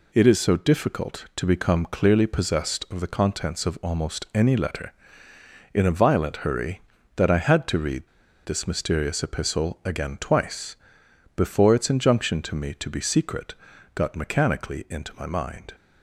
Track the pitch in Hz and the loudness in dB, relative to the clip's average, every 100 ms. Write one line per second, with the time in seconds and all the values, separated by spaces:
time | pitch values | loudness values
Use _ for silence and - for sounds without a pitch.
0 | _ 117 117 107 - 87 - 147 - - | _ 6 8 6 4 2 2 2 0 -6
1 | - - - - 90 87 - 85 87 - | -8 -10 -14 -4 0 0 2 0 0 2
2 | 101 107 110 - 90 80 - - - 90 | 4 6 4 0 -2 -2 -2 -8 -8 -8
3 | 87 - 101 - 78 80 92 - 85 85 | -6 0 0 0 -6 -4 -6 -4 -4 -2
4 | 78 - - 107 120 127 76 - - _ | -2 -6 -4 2 2 2 -2 -6 -12 _
5 | - - - - - - - 101 92 85 | -20 -20 -20 -20 -20 -20 -4 0 2 4
6 | 123 120 76 - - 64 64 95 _ _ | 4 4 0 -4 -4 -2 -4 -8 _ _
7 | _ - 90 87 135 160 - 82 76 65 | _ 0 2 4 4 2 2 -2 -2 -6
8 | - _ _ _ - 78 - - - 82 | -10 _ _ _ -8 -6 -4 -6 0 0
9 | 73 - - - 78 - 80 - 98 78 | 0 -4 -6 -4 -4 -2 -4 -4 -6 -4
10 | 71 69 - 151 - - - - _ _ | -6 -8 0 0 0 -10 -14 -16 _ _
11 | _ _ _ - 90 - 104 117 - 135 | _ _ _ -2 -2 4 6 4 2 2
12 | 135 117 - 80 - 78 71 - - 82 | 2 2 0 -4 -4 -6 -6 -8 -8 -6
13 | - 160 - - - - - - _ - | 0 -2 -2 -10 -10 -20 -20 -20 _ -4
14 | 85 80 76 - 147 71 - 71 - 80 | -4 -4 -4 0 0 -2 -6 -12 -10 -12
15 | 76 - 73 85 64 - - - _ _ | -12 -12 -8 -6 -6 -12 -18 -20 _ _